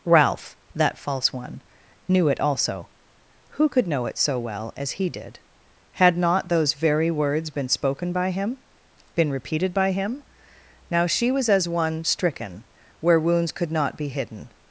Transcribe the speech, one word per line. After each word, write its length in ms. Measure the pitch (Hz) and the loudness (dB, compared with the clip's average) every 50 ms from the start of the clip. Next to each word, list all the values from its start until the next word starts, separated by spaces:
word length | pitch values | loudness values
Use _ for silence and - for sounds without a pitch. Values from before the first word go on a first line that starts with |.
| _ | _
Ralph, 520 | 175 165 156 139 110 - - - - - _ _ _ - | 6 6 6 6 4 2 -2 -8 -18 -20 _ _ _ -2
that 240 | 151 156 - - | 0 0 0 0
false 340 | - - 147 139 131 - - | -4 -6 -4 -4 -2 -2 -4
one, 300 | - 127 123 - - 131 _ _ _ _ _ _ _ _ _ | -4 -4 -10 -10 -12 -14 _ _ _ _ _ _ _ _ _
knew 200 | - 185 185 175 | 2 2 4 4
it 120 | 147 131 - | 4 2 2
also. 480 | - 147 139 - - - 98 95 - - _ _ _ _ _ _ _ _ _ _ _ _ | 0 0 0 0 -2 -4 -4 -8 -10 -14 _ _ _ _ _ _ _ _ _ _ _ _
Who 200 | - - 311 294 | -2 0 0 2
could 180 | - 262 208 | 2 0 0
know 200 | 180 151 127 120 | 2 -2 -2 -2
it 100 | - - | -4 -2
so 220 | - - - 135 127 | -2 -2 -2 -2 -2
well 340 | 117 117 104 101 110 110 - | -4 -4 -6 -6 -8 -8 -8
as 180 | - 139 127 - | -8 -8 -8 -4
he 160 | - 190 170 | -4 -4 -4
did? 300 | 123 104 90 98 - - _ _ _ _ _ _ _ _ _ _ _ | -4 -8 -12 -12 -16 -18 _ _ _ _ _ _ _ _ _ _ _
Had 240 | - 185 180 165 | 4 4 4 6
not 320 | 170 180 170 175 175 - 170 | 4 2 2 2 0 0 0
those 240 | 175 165 156 139 - | 0 2 2 0 -2
very 380 | - 160 151 147 156 160 165 | 0 2 2 2 2 2 0
words 400 | 165 151 151 143 143 156 165 156 | 0 0 0 0 0 -2 -4 -4
been 180 | - 143 135 127 | -6 -6 -2 -2
spoken 420 | - - - 135 139 - 175 175 | -2 0 0 -2 0 0 -4 -4
by 200 | 175 180 180 190 | -2 -2 -2 -2
him, 260 | 175 190 196 220 262 - _ _ _ _ _ _ _ _ _ _ _ | -2 -2 -2 -4 -4 -8 _ _ _ _ _ _ _ _ _ _ _
been 140 | - 160 147 | 0 0 2
repeated 460 | 139 131 - - 156 156 180 190 175 | 0 -4 -4 -4 -2 -2 -2 0 0
by 160 | 196 190 190 | 0 0 0
him? 320 | 185 196 190 208 247 294 - _ _ _ - - - - _ - - _ - - | 0 -2 -2 -4 -6 -8 -12 _ _ _ -20 -20 -20 -20 _ -20 -20 _ -8 -2
Now 160 | 170 170 175 | 0 0 0
she 260 | 170 - - 240 247 | 0 0 0 0 2
was 180 | 262 277 247 220 | 2 0 2 4
as 200 | 202 196 175 175 | 2 2 2 0
one 340 | 170 170 160 160 160 160 160 | -2 0 0 -2 -2 -4 -4
stricken, 600 | - - - - 170 - - 113 98 - 214 - _ _ _ - - _ _ | -4 -2 0 0 -2 -2 -2 -10 -10 -10 -12 -16 _ _ _ -20 -20 _ _
where 200 | - 170 170 160 | 2 4 4 4
wounds 320 | 156 170 170 170 170 160 | 4 2 2 2 0 -2
could 200 | - - 175 151 | -2 -4 -4 -2
not 240 | 160 160 147 - - | 0 0 0 -2 -2
be 120 | - 151 | -4 -6
hidden. 440 | 143 120 139 120 - 110 101 76 - - _ _ _ | -6 -4 -6 -6 -6 -8 -12 -12 -14 -18 _ _ _